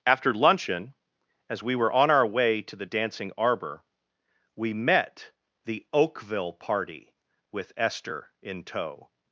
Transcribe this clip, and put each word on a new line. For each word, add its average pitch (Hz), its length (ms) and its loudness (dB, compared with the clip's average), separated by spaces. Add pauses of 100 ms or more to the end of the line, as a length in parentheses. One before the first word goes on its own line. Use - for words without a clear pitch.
After 131 280 4
luncheon, 117 600 2 (560)
as 104 140 -8
we 123 140 -2
were 117 160 2
on 139 180 4
our 139 160 6
way 110 360 2
to - 140 -16
the 98 100 -8
dancing 107 520 -4
arbor, 92 480 -2 (720)
we 110 180 -2
met 127 580 -2 (320)
the 113 280 -8
Oakville 107 600 0
party 87 640 -6 (380)
with 98 240 -8
Esther - 540 -6 (120)
in 92 220 -10
tow. 80 440 -8 (240)